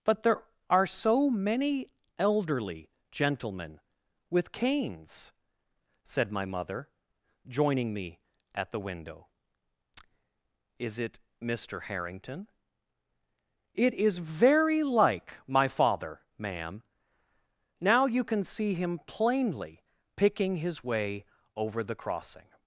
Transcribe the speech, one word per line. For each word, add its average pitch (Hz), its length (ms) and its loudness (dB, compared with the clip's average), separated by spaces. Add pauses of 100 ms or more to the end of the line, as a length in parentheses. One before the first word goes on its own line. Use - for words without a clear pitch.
"But 220 200 2
there 233 200 4 (260)
are 185 180 6
so 262 420 2
many 254 580 0 (300)
elderly 143 720 0 (220)
gentlemen 98 680 -2 (520)
with 175 200 0
canes," 202 800 -4 (720)
said 113 280 -2
my 101 120 -2
mother, 95 460 -6 (560)
joining 127 480 0
me 92 260 -8 (360)
at 98 160 -4
the 113 80 -6
window. 85 480 -10 (1500)
"Is 113 220 -6
it 113 200 -4 (220)
Mister 117 400 -6 (100)
Harrington?" 95 580 -8 (1200)
"It 240 200 4
is 190 280 2
very 294 640 4
like 196 540 2 (100)
my 135 200 4
father, 90 580 0 (120)
ma'am. 92 460 -6 (1000)
Now 233 240 4
you 247 180 0
can 214 200 0
see 208 320 -2
him 175 320 -4
plainly 214 720 -2 (340)
picking 190 420 2
his 165 260 -6
way 104 400 -2 (320)
over 110 280 -2
the 107 120 -6
crossing." 85 540 -8 (160)